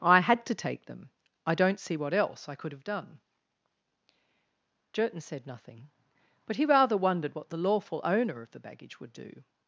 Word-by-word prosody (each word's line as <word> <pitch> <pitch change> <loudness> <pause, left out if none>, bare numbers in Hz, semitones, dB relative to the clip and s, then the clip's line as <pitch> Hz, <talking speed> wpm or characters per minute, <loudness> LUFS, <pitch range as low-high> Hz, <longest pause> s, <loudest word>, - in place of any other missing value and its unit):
I 180 +1 +9
had 235 +5 +3
to 235 - -1
take 60 - -6
them; 60 -1 -16 0.4
I 165 0 +2
don't 190 +3 +3
see 175 - -5
what 150 0 -4
else 205 -6 0
I 145 - -9
could 160 +2 -9
have 140 -1 -16
done." 205 +5 -7 1.7
Jerton 220 -6 -2
said 145 -4 -11
nothing, 120 +1 -17 0.6
but 220 - -5
he 300 - +2
rather 270 -7 +6
wondered 180 -6 0
what 155 - -10
the 165 - -8
lawful 195 -2 -1
owner 205 - 0
of 115 - -18
the 65 - -17
baggage - - -17
would - - -17
do. - - -17
175 Hz, 185 wpm, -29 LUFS, 145-210 Hz, 1.7 s, I